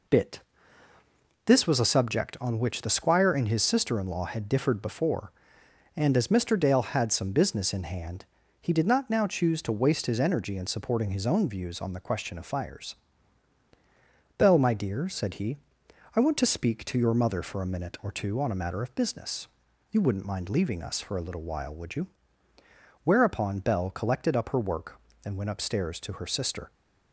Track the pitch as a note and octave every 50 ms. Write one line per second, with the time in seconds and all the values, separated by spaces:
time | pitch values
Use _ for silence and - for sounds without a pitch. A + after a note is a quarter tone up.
0 | _ _ C3+ A#2 - - - - _ _ _ _ _ _ - - - - - -
1 | _ _ _ _ _ _ _ _ _ - A#3+ C4 - E3+ D3 A#2+ A#2 - - C#3
2 | B2 A2+ - A2+ A2+ - - - B2+ B2 A#2 A2 A#2+ A#2 - - - - - -
3 | - E3 E3 F3+ G3 F#3+ D3+ C#3 B2 G#2 A#2 A2 - - - A#3 - - B2+ G#2
4 | F#2 F#2 E2 F2+ F2 F2 - A#2 G#2 G#2 C3+ C3 - C3 A#2+ G2+ - - - -
5 | D#3+ D#3+ A#2 - - - _ _ _ _ _ - _ _ _ _ _ _ _ -
6 | D3+ C#3+ B2+ B2+ A#2 - G3+ A#3+ - - A3+ F#3+ D#3 C3+ C3+ C3 A#2 - - C3+
7 | A#2+ A2 - - - G2 F#2+ C#3 F#3+ G3 - G#2+ F#2+ - - G2 F2+ D#2+ F2+ F2
8 | E2 E2+ F2 F#2 - _ _ _ _ _ _ _ _ - D#3+ D#3+ D#3 F#3+ B3 C4+
9 | C4 - A3 A3+ G#3+ F#3+ - - F3 E3 D#3+ D#3 - - A2 G2+ B2 D3 D#3 -
10 | - - A#2 A2+ C3+ F3 F#3+ A#2+ F#2 - G2 F#2 F2+ - - G2 - - A#2+ A2
11 | A2 G2 F#2+ G2 F#2+ A2+ D#3 - - B2+ G2+ F#2+ F2+ F2 E2+ - F#2+ F#2+ F2+ F2+
12 | _ - A2+ G#2+ - - - E2+ D#2+ - - C#3 A2+ C2+ - - - - - _
13 | _ _ _ _ _ _ _ _ _ _ _ _ _ _ _ _ _ _ _ _
14 | _ _ _ _ _ _ _ - G#3 G3 F3+ D3+ C3 B2 A#2 G2+ G#2+ F#2+ G2 A#2+
15 | E3 F#3+ - - A#2 G2 - - G2 A2 C#3+ - _ _ _ _ _ - - _
16 | - - - A3+ B3 D#4 D4+ - B3 - - - - A#2 A2 - - - - B2
17 | A#2 A#2 A#2 A#2+ A#2+ A2+ G2 F2 E2 - - G2+ F#2+ F#2 F2+ F2 F2 F2+ - -
18 | - G2+ - - - G2+ G#2 B2 D3 C3 F#2+ F#2 F2+ E2+ F2+ G2 A#2+ - _ -
19 | B3 - - - - - - - - _ _ _ _ _ _ _ _ _ - A3
20 | F#3+ C3+ G2+ F#2+ - G2 G2 F#2 F2 F#2 G#2+ D#3 G3 D3+ G2+ E2+ D#2+ - - -
21 | - - G#2 F2+ E2 F2 E2+ D#2+ D#2+ E2 D#2 D2+ C#2 C#2 D2+ D#2+ E2+ E2+ - C#3
22 | F#3 - _ _ _ _ _ _ _ _ _ - _ _ _ - - - _ _
23 | _ D#3 F#3+ B3 B3+ G#3 - - G#2+ G2 G2+ G2 - - G#2+ F2 F2+ F#2+ - -
24 | - G#2+ B2+ - - E3 C#3 A#2 A2+ - - B2+ G#2+ F#2 E2+ D#2+ - - - -
25 | _ _ _ _ - G#2 G2 F#2+ G2+ G#2 G2 - - - - G#2 F2+ D#2+ E2 -
26 | - - F#2+ - F2+ - - - C3 - - E2+ - - _ _ _ _ _ _
27 | _ _